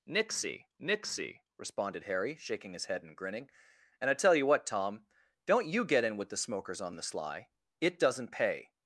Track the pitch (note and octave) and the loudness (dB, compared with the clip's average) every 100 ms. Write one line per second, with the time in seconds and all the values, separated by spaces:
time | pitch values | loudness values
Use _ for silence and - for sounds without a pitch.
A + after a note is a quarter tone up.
0 | - F3+ A3+ - E2+ A#1+ _ _ D#3 G#3 | 0 -2 0 -2 -4 -8 _ _ -2 -2
1 | - - C2+ - _ - F#2+ - G2 F2 | -2 -6 -6 -10 _ -14 -8 -2 -2 -4
2 | G2+ F#2 A2+ D#3 - G#2 G2 F2+ - F2+ | -2 -2 -2 -6 -6 -6 -6 -10 -6 -6
3 | D#2+ - F#2+ G#2+ C#3 _ - _ _ _ | -6 -10 -8 -8 -10 _ -20 _ _ _
4 | B2+ C#3 G3 D#3+ C#3 D3 - G#2+ G2 G#2+ | -2 4 6 6 6 4 4 -2 -2 -4
5 | _ _ _ _ - A3+ E3+ G#3 F#3+ C3+ | _ _ _ _ 2 2 4 0 4 4
6 | A#2 G#2 G2+ G2+ - G2+ F#2+ F2+ F2+ E2 | 4 -2 -4 -6 -4 -4 -6 -6 -6 -6
7 | - F#2 D2+ D2+ - _ _ _ E3+ F3 | -6 -6 -6 -8 -12 _ _ _ -2 4
8 | C#3 B2 A#2+ - A2+ D2 - _ | 2 2 -8 0 0 0 -8 _